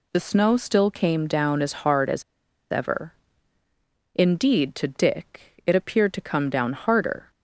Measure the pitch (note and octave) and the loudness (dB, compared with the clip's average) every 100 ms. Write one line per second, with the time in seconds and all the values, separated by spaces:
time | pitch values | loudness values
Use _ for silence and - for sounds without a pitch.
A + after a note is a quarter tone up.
0 | _ F3 - G3+ G#3+ B3 - G3+ G3+ - | _ -6 0 2 2 2 2 2 2 0
1 | E3+ D#3+ D#3 D3+ D3 D3 C#3+ - D3 C#3+ | 0 0 0 0 0 0 -2 -2 2 2
2 | C3+ C#3 - _ _ _ _ B2+ C3 - | 0 -4 -8 _ _ _ _ -4 -2 -4
3 | E3 _ _ _ _ _ _ _ _ _ | -6 _ _ _ _ _ _ _ _ _
4 | _ - F3+ E3+ C4+ G#3+ C3+ - C#3+ - | _ 0 2 2 2 2 0 -4 -8 0
5 | E3+ - - - - - - F3+ - A3+ | 0 0 -12 -20 -20 -6 0 0 0 0
6 | G#3 F#3+ - D3+ C#3 C3+ A#2+ C#3 - A3+ | 0 -2 -4 -2 0 -2 -2 -2 0 0
7 | D#3 - - _ | 0 -8 -12 _